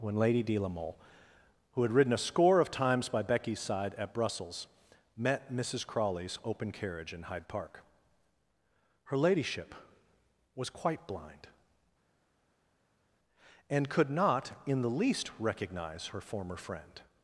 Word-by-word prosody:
When 105 Hz, -2 st, -3 dB
Lady 115 Hz, +2 st, +5 dB
de 110 Hz, -1 st, 0 dB
la 100 Hz, -2 st, -1 dB
Mole, 85 Hz, -3 st, -7 dB, 0.8 s
who 125 Hz, -, +2 dB
had 120 Hz, -, +2 dB
ridden 130 Hz, 0 st, +7 dB
a -, -, +4 dB
score 175 Hz, -, +7 dB
of 160 Hz, -, +4 dB
times 130 Hz, -1 st, +2 dB
by 115 Hz, -4 st, 0 dB
Becky's 115 Hz, 0 st, 0 dB
side 100 Hz, -4 st, -2 dB
at 100 Hz, -2 st, -6 dB
Brussels, 100 Hz, -6 st, -2 dB, 0.5 s
met 135 Hz, +3 st, 0 dB
Missus 125 Hz, -1 st, -2 dB
Crawley's 90 Hz, -6 st, -2 dB
open 110 Hz, -1 st, -4 dB
carriage 85 Hz, -5 st, -7 dB
in 85 Hz, -1 st, -12 dB
Hyde 85 Hz, -2 st, -8 dB
Park, -, -, -8 dB, 1.2 s
her 135 Hz, -, -2 dB
Ladyship 160 Hz, -1 st, +2 dB, 0.8 s
was -, -, -5 dB
quite -, -, -3 dB
blind, -, -, -11 dB, 2.2 s
and 140 Hz, -1 st, +2 dB
could 145 Hz, +1 st, +3 dB
not 155 Hz, -5 st, +3 dB
in 135 Hz, -2 st, +1 dB
the 120 Hz, -, +1 dB
least 230 Hz, -, +1 dB
recognize 90 Hz, -7 st, -4 dB
her -, -, -8 dB
former 90 Hz, -4 st, -8 dB
friend. -, -, -11 dB
115 Hz, 140 wpm, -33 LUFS, 100-130 Hz, 2.2 s, ridden